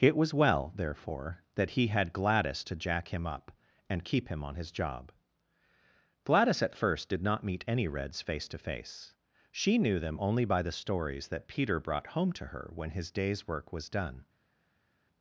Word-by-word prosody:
It 135 +4 +9
was 160 0 +4
well, 145 0 +5
therefore, 85 +3 -5
that 100 -4 +1
he 125 -2 +4
had 100 -5 +2
Gladys 105 +2 +3
to 95 - -6
jack 85 0 -1
him 85 -2 -3
up, 75 -5 -7 0.4
and 85 -3 -2
keep 125 +5 0
him 75 -4 -5
on 70 0 -7
his 85 -1 -7
job. 85 - -4 1.1
Gladys - - +6
at - - +1
first - - +1
did - - -1
not 105 +2 +1
meet 95 -3 -3
any 115 -1 +2
Reds 70 -3 -5
face - - -4
to - - -8
face, - - -8 0.4
she 205 +4 +4
knew 150 - +4
them 80 -1 -4
only 105 +5 +3
by 90 -5 +3
the 85 -1 -3
stories 80 -8 -3
that - - -6
Peter - - +1
brought 75 - -4
home 180 +2 +3
to - - -9
her - - -10
when 80 -1 -6
his 90 0 -6
day's 100 +2 -1
work 80 -4 -6
was - - -7
done. 65 +2 -4
90 Hz, 190 wpm, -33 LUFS, 80-110 Hz, 1.1 s, It